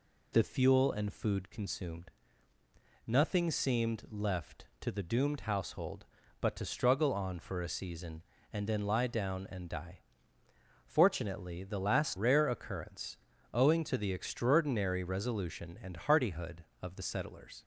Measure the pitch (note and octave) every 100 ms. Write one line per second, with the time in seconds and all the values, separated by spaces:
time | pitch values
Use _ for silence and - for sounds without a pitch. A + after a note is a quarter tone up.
0 | _ _ _ A#2 - - B2+ C3 C3+ G#2
1 | G#2 - G#2+ G2 F#2+ - G2+ - F2+ E2
2 | F2 _ _ _ _ _ _ _ _ _
3 | - B2 C#3 F3+ E3+ - - A#2+ A2+ A2
4 | - G#2+ G#2 F2+ - - - _ - G2+
5 | F2 A#2 C#3+ D3 - G2+ - - E2 F2+
6 | - _ _ _ A2+ - G2 - B2 C#3
7 | D3+ G2+ F#2+ F2+ - F#2 E2+ - F#2 E2
8 | F2 D#2+ - _ _ G#2 G#2 G#2+ G2+ A2+
9 | B2+ A#2 G2 F#2+ G2 F#2 F2 D#2 E2+ -
10 | _ _ _ _ _ _ _ _ _ -
11 | F#3+ - G#2 F#2+ F2+ F2 F#2+ G2+ G2 B2
12 | D#3 F#2 A2+ C#3+ D3+ A#2+ - F#2 D#2 -
13 | - - _ _ _ A#2 C#3 E3 D3+ A#2+
14 | G2+ F#2 - - B2 D#3 D3+ A2+ G2 F#2
15 | F2+ F#2+ A2+ A2 F2 - E2+ E2+ F#2 E2
16 | - D3+ A#2 E2 D#2+ D#2+ - _ F#2 F#2
17 | - F#2+ F2+ F2 - -